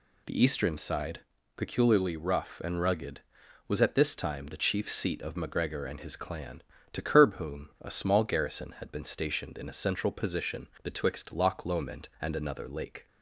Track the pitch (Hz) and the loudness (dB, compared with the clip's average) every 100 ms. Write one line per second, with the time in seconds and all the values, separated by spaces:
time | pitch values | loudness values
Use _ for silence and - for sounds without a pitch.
0 | _ _ - 50 123 - 95 76 - 78 | _ _ -6 4 4 6 0 0 -2 -2
1 | 73 - _ _ _ - 104 - 120 104 | -2 -6 _ _ _ -6 -4 4 6 6
2 | 92 80 82 87 - - 85 87 90 87 | 4 -2 0 0 -2 -6 -2 2 2 2
3 | 78 71 _ _ - - - 101 113 - | -4 -10 _ _ -20 -20 -2 2 4 6
4 | 147 - 82 71 69 - - 101 - - | 4 4 -2 -4 -8 -2 0 0 0 2
5 | 95 - 78 80 78 85 80 73 67 73 | 2 -2 -6 -4 -2 -2 -2 -2 -6 -6
6 | 76 - - 80 69 - _ - _ - | -8 -8 -8 -8 -8 -12 _ -20 _ -6
7 | - 151 135 - 80 71 73 _ - - | 4 6 6 4 -6 -8 -12 _ -2 0
8 | 98 101 107 80 73 - 71 - - 76 | 4 4 4 0 0 -4 -8 -12 -10 -8
9 | 76 - 78 - 76 - 76 - 98 92 | -6 -4 -2 -4 -6 -10 -6 0 0 0
10 | 104 - 98 85 - - - - - - | -2 -2 -2 -2 -4 -6 -10 -10 -6 0
11 | 95 - - 85 92 - 85 87 67 65 | 0 0 -6 2 2 2 -4 -2 -2 -8
12 | - _ - - 73 69 60 73 - - | -14 _ -4 -2 -4 -6 -8 -6 -8 -10
13 | _ _ | _ _